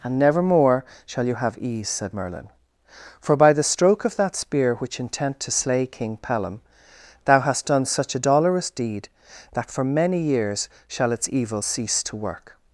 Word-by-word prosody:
'And 125 +1 -4
never 145 +5 +5
more 145 -8 +4 0.2
shall 125 - -4
you 125 0 -1
have 115 -2 -3
ease,' 115 -4 -6
said 105 0 -4
Merlin. 90 -4 -9 0.7
'For 150 - +2
by 150 +1 +8
the 150 0 0
stroke 185 +8 +4
of 240 - -2
that 195 -3 0
spear 130 -5 0
which 130 0 -8
intent 135 +3 -5
to - - -6
slay 130 -1 +2
King 110 -4 -8
Pellam 110 -3 -5 0.6
thou 135 -1 +8
hast 135 0 -1
done 140 -3 +2
such 140 0 -1
a - - -2
dolorous 155 +7 +3
deed 110 -5 -7 0.4
that - - -5
for 135 - -3
many 165 +6 +1
years 115 -10 -1 0.2
shall 120 -2 -1
its 115 0 -1
evil 115 -5 -3
cease 105 +1 0
to 110 - -7
work.' 105 -5 -10
130 Hz, 185 wpm, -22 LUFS, 115-145 Hz, 0.7 s, by